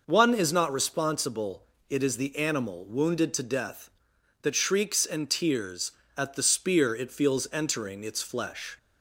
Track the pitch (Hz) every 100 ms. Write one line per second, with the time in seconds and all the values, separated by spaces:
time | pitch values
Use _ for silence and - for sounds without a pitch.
0 | - 185 240 233 156 175 160 135 - -
1 | 156 151 143 110 104 90 _ _ _ 139
2 | 135 110 139 147 151 147 113 87 95 120
3 | 160 170 160 156 123 127 104 - - _
4 | _ _ _ _ 147 - - 190 208 -
5 | - 160 143 - 170 127 95 90 - _
6 | _ - 135 - - - 185 180 127 113
7 | 123 - 143 135 - 156 156 - 101 98
8 | 107 - - 123 98 - - - _ _